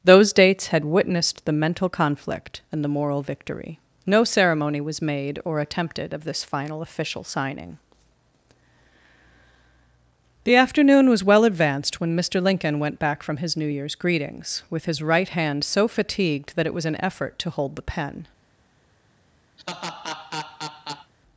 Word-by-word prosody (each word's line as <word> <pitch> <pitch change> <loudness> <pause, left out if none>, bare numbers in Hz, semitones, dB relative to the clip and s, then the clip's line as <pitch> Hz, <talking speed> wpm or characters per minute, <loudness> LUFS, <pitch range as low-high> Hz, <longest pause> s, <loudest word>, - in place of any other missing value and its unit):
Those 195 +3 +10
dates 190 0 +6
had 160 -2 +1
witnessed 170 +1 +1
the 160 - -1
mental 160 +5 0
conflict 145 -5 -4
and 155 -1 -4
the 145 - -2
moral 145 0 -2
victory. 145 +2 -10 0.3
No 215 +4 +6
ceremony 155 -9 +2
was 150 0 -6
made 145 -3 -4
or 160 -3 -3
attempted 165 +3 -5
of - - -9
this 140 -4 -5
final 150 +1 -7
official 160 -1 -7
signing. 135 - -7 2.7
The 240 - +5
afternoon 275 +1 +7
was 225 -6 +4
well 205 +2 +7
advanced 160 -11 +1
when 165 -1 -1
Mister 180 +2 0
Lincoln 170 -6 0
went 150 -1 -3
back 150 -2 -2
from 155 - -6
his 170 -2 -3
New 155 -2 -3
Year's 145 0 -5
greetings, 170 -5 -3
with 160 -2 -6
his 155 -3 -3
right 165 +4 +3
hand 150 -5 -2
so 205 +3 +2
fatigued 180 - -2
that 165 - 0
it 160 - -3
was 170 -2 -5
an 160 -1 -2
effort 185 0 -5
to 175 - -4
hold 145 -4 -5
the - - -11
pen. - - -8
160 Hz, 145 wpm, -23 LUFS, 145-185 Hz, 2.7 s, Those